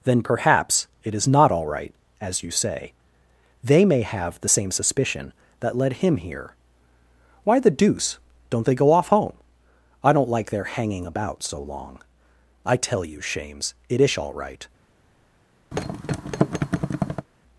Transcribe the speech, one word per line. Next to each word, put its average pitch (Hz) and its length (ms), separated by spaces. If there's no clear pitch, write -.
"Then 120 200
perhaps - 640
it 107 100
is 104 140
not 139 240
all 82 160
right, 73 260
as 92 240
you 87 80
say. 71 420
They 151 220
may 147 160
have 90 400
the 104 80
same 95 240
suspicion - 600
that 113 160
led 131 180
him 165 240
here. 78 380
Why 233 160
the 233 120
deuce 156 480
don't 113 160
they 135 100
go 143 160
off 170 180
home? 208 240
I 139 100
don't 135 160
like 113 220
their 101 160
hanging 101 420
about 101 360
so 73 180
long." 69 420
"I 127 120
tell 101 280
you, 76 160
Shames, 73 540
it 123 120
ish 139 160
all 71 160
right. 67 340